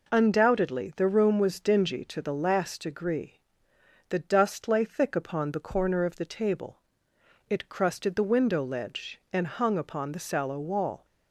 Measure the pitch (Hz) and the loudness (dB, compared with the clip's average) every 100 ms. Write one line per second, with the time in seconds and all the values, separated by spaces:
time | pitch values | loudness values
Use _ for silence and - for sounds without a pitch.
0 | _ 226 226 214 226 240 160 127 190 - | _ 4 4 6 4 4 0 -2 -8 -2
1 | 190 208 214 208 196 - - 208 185 127 | 2 4 4 4 0 0 2 2 2 -2
2 | - - 147 143 175 196 170 - 165 143 | -8 -8 -6 -2 0 0 -2 -10 -12 -8
3 | 170 156 - _ _ _ _ _ _ _ | -4 -4 -6 _ _ _ _ _ _ _
4 | _ 180 - 196 196 - - 220 226 - | _ -6 2 4 4 0 0 0 0 0
5 | 277 170 - 160 147 151 - 190 185 180 | 0 0 -4 -4 -4 -6 -4 -2 0 0
6 | 175 - 170 - 214 180 - _ _ _ | -2 -4 -10 -4 -2 -2 -6 _ _ _
7 | _ _ _ _ _ 202 - - 185 - | _ _ _ _ _ -6 -4 0 0 0
8 | 202 185 202 240 254 170 131 127 107 - | -2 0 2 2 2 0 -2 -4 -6 -10
9 | - - _ 185 170 - 233 196 143 156 | -14 -18 _ -4 -4 -2 0 0 -4 -6
10 | 139 165 - 156 135 139 151 202 165 98 | -6 -8 -4 -4 -2 -6 -4 -2 -4 -6
11 | _ _ _ | _ _ _